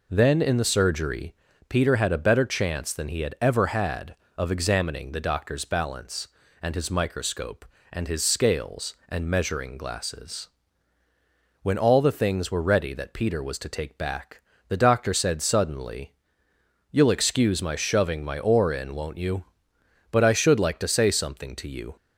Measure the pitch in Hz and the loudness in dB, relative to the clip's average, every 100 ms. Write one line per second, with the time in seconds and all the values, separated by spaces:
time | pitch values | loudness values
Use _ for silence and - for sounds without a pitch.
0 | _ 92 123 156 135 123 113 104 95 76 | _ 4 6 6 2 2 2 4 4 2
1 | 76 60 65 _ _ _ _ 127 131 120 | -4 -4 -10 _ _ _ _ 2 2 4
2 | 104 82 90 120 131 - 92 76 - - | 2 2 4 4 2 -2 -2 -2 -6 -8
3 | 78 82 73 - 123 117 95 110 92 69 | -6 -4 -6 0 2 4 2 0 -2 -4
4 | - - _ - 87 90 87 95 87 67 | -10 -20 _ -4 -2 0 2 2 2 -4
5 | 67 78 80 73 - 71 - 87 76 65 | -8 -6 -4 -4 -6 -10 -2 -2 -2 -8
6 | - - - _ _ _ 85 82 80 90 | -10 -12 -12 _ _ _ -6 -4 -2 -2
7 | 82 - - - 64 - - _ _ 87 | -2 -4 -8 -8 -10 -12 -20 _ _ -8
8 | 85 82 - - 120 80 50 50 - - | -6 -2 -2 2 2 2 -4 -10 -12 -12
9 | _ 87 82 92 87 73 65 67 64 58 | _ -6 0 0 0 -6 -8 -10 -10 -8
10 | - - - - - _ _ _ _ _ | -10 -12 -14 -14 -14 _ _ _ _ _
11 | _ _ _ _ _ _ 98 95 113 131 | _ _ _ _ _ _ -2 2 4 4
12 | 143 - 104 95 87 90 82 101 67 67 | 4 0 0 0 -2 -2 2 2 0 -8
13 | 71 - 113 82 69 69 82 - 73 _ | -10 -4 -2 -2 -6 -8 -8 -8 -8 _
14 | 73 67 - - _ _ _ 95 123 120 | -6 -6 -10 -20 _ _ _ 4 4 4
15 | - 92 95 80 - 110 87 69 62 58 | 0 0 0 -2 0 2 0 -4 -10 -10
16 | - _ _ _ _ _ _ _ _ 135 | -14 _ _ _ _ _ _ _ _ 2
17 | 139 95 - - 113 87 90 76 - 107 | 4 4 0 2 2 2 -2 -4 0 2
18 | 87 78 73 71 107 117 90 69 67 69 | 2 -2 -6 -4 2 4 2 -2 -6 -6
19 | 78 - 92 95 - _ _ _ _ _ | -8 -4 -4 -4 -8 _ _ _ _ _
20 | _ 113 113 110 - - 85 - 87 - | _ 4 4 4 4 4 2 -2 -2 2
21 | 110 - 73 69 67 - 73 65 58 - | 2 2 -4 -8 -12 -12 -12 -10 -12 -16
22 | _ | _